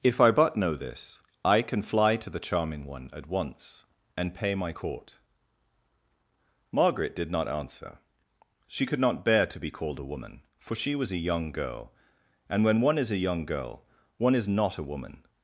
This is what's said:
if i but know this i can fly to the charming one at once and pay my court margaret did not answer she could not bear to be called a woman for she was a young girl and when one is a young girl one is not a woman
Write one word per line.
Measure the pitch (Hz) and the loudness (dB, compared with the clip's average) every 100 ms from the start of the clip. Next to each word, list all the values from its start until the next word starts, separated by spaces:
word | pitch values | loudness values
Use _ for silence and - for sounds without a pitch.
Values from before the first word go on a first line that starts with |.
if | 127 120 | 2 6
i | 117 | 6
but | 110 160 110 | 8 4 2
know | 90 | 0
this | 73 65 - - - _ _ | 0 -6 -10 -14 -16 _ _
i | 90 107 | 4 4
can | 113 113 | 2 -4
fly | - 107 107 113 | -2 2 4 2
to | - | -4
the | 82 | -10
charming | - 90 80 76 | -2 -2 -2 -6
one | 69 67 64 | -10 -12 -12
at | 78 76 | -14 -4
once | 92 73 - - - _ _ _ - | -4 -4 -8 -14 -14 _ _ _ -6
and | 90 | -6
pay | - 101 | -4 -4
my | 98 87 | -2 -4
court | 82 85 67 - _ _ _ _ _ _ _ _ _ _ _ _ _ _ _ _ | -6 -6 -8 -12 _ _ _ _ _ _ _ _ _ _ _ _ _ _ _ _
margaret | 123 175 113 76 | 2 2 2 -2
did | 76 82 | -2 -2
not | 87 67 | -2 -2
answer | 73 67 - - - _ _ _ _ _ _ | -4 -6 -12 -14 -18 _ _ _ _ _ _
she | _ - | _ -6
could | 135 139 | -2 2
not | 127 80 | 2 2
bear | 113 110 92 | 4 4 4
to | - | -2
be | 78 | -8
called | - 78 67 | -4 -6 -4
a | |
woman | 67 69 53 60 _ _ | -8 -8 -10 -16 _ _
for | - | -8
she | 113 143 | -4 -2
was | 143 117 | -2 -2
a | 92 | -2
young | 85 85 80 | 0 0 -2
girl | 73 67 58 55 _ _ _ _ _ _ | -4 -6 -6 -14 _ _ _ _ _ _
and | 101 | 4
when | 110 110 | 4 6
one | 131 156 | 4 2
is | 113 | 0
a | 98 | 0
young | 90 87 | 0 0
girl | 73 73 62 57 _ _ _ _ | -2 -4 -4 -10 _ _ _ _
one | 120 | 2
is | 127 101 | 2 2
not | 101 101 92 | 2 0 -2
a | |
woman | 71 71 58 - _ _ | -6 -8 -8 -16 _ _